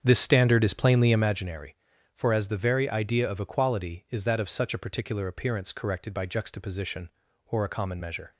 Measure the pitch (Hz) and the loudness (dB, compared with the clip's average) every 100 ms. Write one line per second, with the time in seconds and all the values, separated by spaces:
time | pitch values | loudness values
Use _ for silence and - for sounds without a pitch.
0 | 127 123 - 131 123 117 107 - 131 123 | 6 4 6 6 6 6 4 4 4 6
1 | 120 110 107 101 90 80 71 _ _ _ | 6 4 2 0 -6 -10 -14 _ _ _
2 | _ _ 120 110 101 104 117 131 135 110 | _ _ 0 0 0 -2 0 0 0 -2
3 | 107 120 117 98 101 - 131 110 90 85 | 0 0 0 -4 -4 0 0 0 -4 -10
4 | _ 113 98 113 101 - 123 - 98 - | _ -4 -2 -2 -2 -2 -2 -4 -6 -6
5 | - 104 95 - 127 110 90 - 107 92 | -4 -4 -4 -4 -4 -4 -6 -6 -4 -4
6 | - 98 92 113 - - 98 92 92 90 | -6 -6 -4 -4 -6 -8 -8 -6 -6 -8
7 | 87 _ _ _ _ 113 101 - 95 87 | -12 _ _ _ _ -4 -2 -4 -6 -6
8 | 87 - - | -8 -10 -14